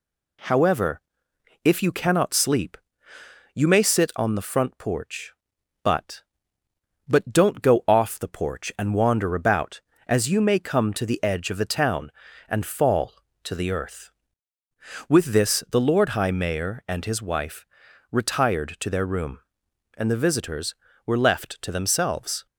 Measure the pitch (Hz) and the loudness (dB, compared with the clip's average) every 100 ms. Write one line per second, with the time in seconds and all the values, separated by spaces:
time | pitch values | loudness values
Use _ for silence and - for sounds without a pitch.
0 | _ _ _ _ - 127 175 151 87 73 | _ _ _ _ 0 2 4 2 -2 -4
1 | _ _ _ _ _ _ - 170 185 - | _ _ _ _ _ _ 0 2 -2 -2
2 | 175 180 139 - - 139 80 - _ _ | 0 0 0 -2 0 0 -2 -12 _ _
3 | _ - - - _ - 156 190 214 - | _ -20 -20 -20 _ -2 4 4 4 2
4 | 165 - 113 107 - 131 127 _ 110 82 | 0 0 -2 -2 -2 -2 -2 _ -6 -6
5 | - - - _ _ _ _ _ 101 80 | -8 -14 -16 _ _ _ _ _ 0 0
6 | - - _ _ _ _ _ _ _ _ | -4 -20 _ _ _ _ _ _ _ _
7 | - 143 127 156 202 - 131 120 - 110 | 0 0 4 4 4 2 4 4 6 4
8 | 110 - - - 76 65 - - 104 104 | 2 -6 -10 -6 -6 -6 -12 -6 -2 2
9 | 113 113 98 87 85 92 - - _ _ | 2 2 -2 0 2 0 -2 -12 _ _
10 | - 123 120 202 208 196 - 135 107 101 | -2 -2 2 2 2 0 0 0 0 -2
11 | 113 120 104 92 - 95 107 - 143 80 | -4 -2 -2 -2 -4 -4 -4 -2 -2 -2
12 | 73 _ - - - 107 - - 143 90 | -8 _ -20 -20 -6 -6 -4 0 2 2
13 | 67 _ _ _ - 87 90 92 - - | -2 _ _ _ -12 -6 -4 -4 -8 -14
14 | - _ _ _ _ _ _ _ - - | -20 _ _ _ _ _ _ _ -18 -18
15 | - 156 160 107 104 - - 123 127 180 | 4 4 6 2 2 -2 0 0 2 2
16 | 202 110 95 92 87 80 87 117 - 90 | 0 0 0 0 -2 -2 -6 -8 -8 -6
17 | 107 110 98 82 76 - _ _ - - | -4 -6 -4 -4 -4 -12 _ _ -20 -20
18 | _ 120 - - 127 85 76 - 104 92 | _ -2 -2 0 0 0 -4 -8 -4 -2
19 | 95 92 78 69 _ _ _ _ _ - | -2 -2 -4 -10 _ _ _ _ _ -6
20 | 113 113 160 139 - 76 85 - _ _ | -2 0 0 -2 -6 -8 -10 -14 _ _
21 | - 120 123 90 - - - 90 95 - | -4 2 2 2 -6 -14 -8 -4 -2 -2
22 | 175 85 - - _ | -2 -4 -8 -10 _